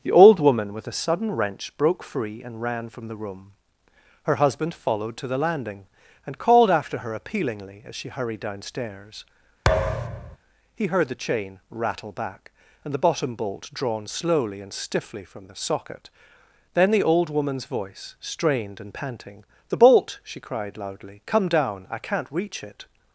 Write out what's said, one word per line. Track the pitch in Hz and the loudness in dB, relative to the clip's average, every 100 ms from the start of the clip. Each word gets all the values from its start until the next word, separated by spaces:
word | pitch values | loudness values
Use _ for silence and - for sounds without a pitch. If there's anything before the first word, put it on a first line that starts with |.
The | - | 4
old | 170 202 185 | 10 10 10
woman | 147 117 104 | 4 4 -2
with | 107 120 | -8 -8
a | - | -6
sudden | - 175 220 | -2 -2 -2
wrench | 139 101 98 - - | 0 -2 -2 -14 0
broke | 151 185 | 0 0
free | - 143 107 110 | -6 -6 -6 -8
and | 123 113 | -12 -6
ran | 120 117 113 | -4 -4 -6
from | 123 113 | -10 -10
the | 110 | -8
room. | 107 95 98 _ _ _ _ _ _ _ | -8 -10 -18 _ _ _ _ _ _ _
Her | - | -2
husband | 127 143 - 156 | 2 2 2 -6
followed | - - 107 110 120 | -4 -2 -2 -4 -8
to | 127 | -6
the | 131 | -2
landing, | 160 160 107 98 98 _ - _ | -2 -2 -6 -10 -16 _ -20 _
and | - - | -14 -2
called | - 240 220 | 6 8 8
after | 165 - 123 | 4 2 -6
her | 113 | -6
appealingly | 110 - 214 143 104 95 101 | -8 -6 -2 -2 -4 -10 -14
as | 127 | -14
she | - 131 | -12 -10
hurried | 143 120 110 | -6 -6 -4
downstairs. | 110 101 - - 117 98 101 - - _ _ _ - - - - - - - - _ _ _ | -8 -8 -10 -8 -8 -10 -16 -20 -20 _ _ _ 2 2 0 -4 -8 -12 -14 -20 _ _ _
He | _ 147 | _ 0
heard | 185 143 | 0 0
the | |
chain | 120 - 120 95 95 _ | -2 -2 -2 -4 -12 _
rattle | 113 113 98 107 | -4 -4 -4 -10
back | 92 107 98 - _ _ _ | -8 -8 -8 -20 _ _ _
and | 151 | -8
the | 135 | 0
bottom | 170 147 139 | 0 0 -6
bolt | 113 107 98 - | -4 -6 -6 -14
drawn | - 127 110 104 | -4 -4 -4 -6
slowly | - 165 165 110 98 | -6 0 0 0 -6
and | 98 | -12
stiffly | - - 180 - 107 | -12 -6 -6 -6 -14
from | 92 107 95 | -14 -18 -18
the | |
socket. | 98 - 151 - - - _ - _ _ _ _ | -12 -4 -4 -6 -16 -18 _ -20 _ _ _ _
Then | 170 190 | 2 4
the | 214 | 4
old | 160 170 160 | 4 2 2
woman's | 151 143 135 | 0 -2 -4
voice, | - 123 98 - - - | -4 -6 -6 -12 -18 -14
strained | - - 160 135 101 98 | -12 0 0 0 -4 -10
and | 101 | -14
panting. | - 143 120 - 101 - _ _ | -10 -10 -10 -14 -20 -20 _ _
"The | 143 | 8
bolt," | 247 233 - - | 10 10 4 -16
she | - - | -14 -16
cried, | - 123 104 104 | -8 -6 -6 -6
loudly. | 98 98 98 101 - | -10 -10 -16 -16 0
"Come | 220 185 | 0 2
down. | 165 127 98 92 | 2 0 -4 -8
I | 113 | -10
can't | - 196 123 | -4 -6 -4
reach | 156 208 - | -6 -6 -10
it." | 101 - - _ _ | -14 -16 -20 _ _